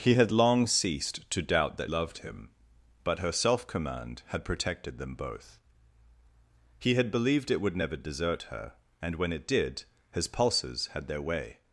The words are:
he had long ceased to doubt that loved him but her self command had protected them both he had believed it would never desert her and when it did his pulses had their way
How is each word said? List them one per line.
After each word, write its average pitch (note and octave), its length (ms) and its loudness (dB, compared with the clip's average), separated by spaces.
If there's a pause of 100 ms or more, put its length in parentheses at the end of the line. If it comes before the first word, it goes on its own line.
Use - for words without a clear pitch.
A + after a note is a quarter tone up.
he B2 140 6
had A#2 160 6
long A#2+ 340 6
ceased - 640 -2
to F#2 140 -2
doubt D#2 340 2
that D2 140 -4
loved D#2+ 340 -4
him G#1+ 320 -14 (540)
but E2 160 0
her F2 100 0
self A#2 340 0
command B1+ 640 -6
had E2 160 -4
protected E2+ 540 -6
them C2 180 -8
both B1 460 -12 (1200)
he B2 140 4
had A#2+ 180 2
believed B2+ 360 2
it F#2 120 2
would F#2+ 160 0
never D#2 180 0
desert D2+ 560 -2
her G#1+ 220 -10 (280)
and E2+ 140 -4
when E2+ 160 0
it D#2 160 -4
did D2+ 380 0 (260)
his - 160 -2
pulses - 680 0
had C#2+ 120 -6
their D2 140 -4
way D2 380 -4 (140)